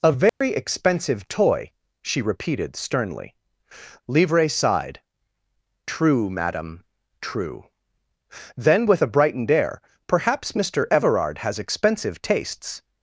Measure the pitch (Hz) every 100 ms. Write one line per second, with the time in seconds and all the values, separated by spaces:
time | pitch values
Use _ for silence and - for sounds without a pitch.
0 | 165 131 190 _ 269 - - - 185 175
1 | - 107 - - 185 73 55 _ _ _
2 | - 143 107 98 - 135 78 - - 135
3 | 104 60 50 _ _ _ _ - - -
4 | - 139 175 165 156 - 123 90 69 -
5 | _ _ _ _ _ _ _ _ - -
6 | 160 131 101 90 85 85 80 85 _ _
7 | _ _ - 117 85 57 - _ _ _
8 | _ _ _ - - - 123 185 226 190
9 | 131 139 151 127 113 151 87 - _ _
10 | - 175 226 277 - - 196 147 - 151
11 | 208 104 76 76 113 107 101 - 208 220
12 | 107 85 - 202 - - - - _ _